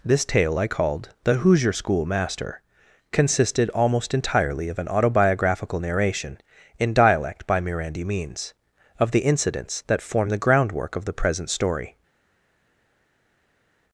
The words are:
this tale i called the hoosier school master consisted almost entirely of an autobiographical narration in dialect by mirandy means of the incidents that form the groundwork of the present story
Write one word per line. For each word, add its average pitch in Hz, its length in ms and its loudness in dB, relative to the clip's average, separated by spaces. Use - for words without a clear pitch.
this 127 220 2
tale 80 320 2
i 95 80 0
called 78 440 -2
the 123 100 4
hoosier 131 380 4
school 87 340 -2
master 92 560 -6
consisted 127 580 2
almost 120 460 0
entirely 82 520 -2
of 85 120 -6
an 87 80 -6
autobiographical 98 920 2
narration 87 640 -2
in 117 160 -2
dialect 98 540 4
by 95 120 2
mirandy 85 460 -6
means 92 480 -8
of 117 100 2
the 117 140 2
incidents 95 640 -2
that 110 140 0
form 107 280 -2
the 104 80 0
groundwork 107 580 0
of 95 100 -6
the 95 80 -4
present 85 380 -2
story 80 460 -4